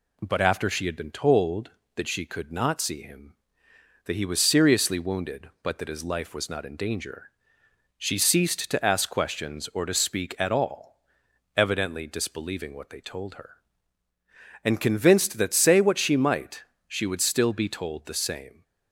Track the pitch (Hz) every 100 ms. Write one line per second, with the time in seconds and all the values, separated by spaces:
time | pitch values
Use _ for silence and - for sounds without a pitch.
0 | _ _ 104 95 92 95 101 - 90 80
1 | 78 - 143 123 85 90 120 _ _ -
2 | - - 85 - 76 85 131 160 - 73
3 | - 69 73 _ _ _ _ _ _ _
4 | - 104 95 87 - 147 156 120 - 90
5 | 87 95 80 69 - _ 87 82 82 78
6 | 85 85 82 76 - 76 71 73 101 107
7 | 67 - - _ _ _ _ _ _ _
8 | - 101 - - - - - - 107 95
9 | - - 78 - 78 76 - 92 87 92
10 | - 98 90 - 95 120 123 - - _
11 | _ _ _ _ _ - 104 98 95 80
12 | 78 82 - 80 80 92 76 69 73 73
13 | - 95 98 - - - _ _ _ _
14 | _ _ _ - - - 113 110 120 107
15 | 151 190 - 107 98 - 160 185 202 190
16 | - 143 139 98 - - - _ _ -
17 | 101 92 - - 120 107 104 - 87 76
18 | - 78 - 76 67 - _ _ _